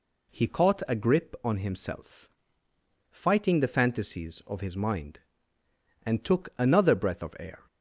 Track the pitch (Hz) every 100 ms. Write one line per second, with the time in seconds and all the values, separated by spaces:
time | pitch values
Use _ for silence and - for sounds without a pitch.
0 | _ _ _ - 117 - 180 196 - 117
1 | 110 156 - - 117 101 101 92 - -
2 | - - _ _ _ _ _ _ _ _
3 | _ - 170 208 196 170 127 - 123 120
4 | 98 - 82 - - 101 95 90 107 95
5 | 71 - _ _ _ _ _ _ _ _
6 | - 110 - 185 - - 123 175 180 101
7 | 101 87 78 - 85 - _ _